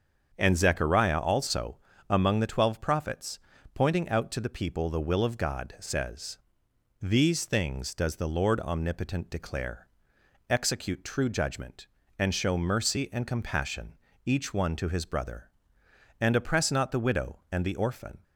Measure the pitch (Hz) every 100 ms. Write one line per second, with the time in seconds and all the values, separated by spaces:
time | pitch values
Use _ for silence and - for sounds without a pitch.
0 | _ _ _ - 95 87 92 87 78 95
1 | 107 80 - 117 - - 58 - _ -
2 | _ 98 95 107 110 - 110 110 - 151
3 | - - - - _ - - - 139 180
4 | 170 113 - - 113 - 87 82 82 80
5 | 76 92 117 117 80 67 64 - - 76
6 | 62 57 - - _ _ _ _ _ _
7 | 92 113 160 165 - 117 78 65 62 -
8 | 82 - 82 80 101 113 - 82 82 87
9 | 92 87 82 80 - 69 62 57 _ _
10 | _ _ _ _ _ 120 - 123 - 87
11 | - - 131 98 73 - 62 - - _
12 | _ - 95 92 101 90 85 107 - 139
13 | 135 120 120 120 107 - 69 - 57 -
14 | _ _ - 135 - 101 90 80 90 87
15 | 76 73 64 57 - _ _ _ _ _
16 | _ _ 113 120 117 160 156 135 131 127
17 | 113 92 64 - _ 90 90 95 113 -
18 | - - _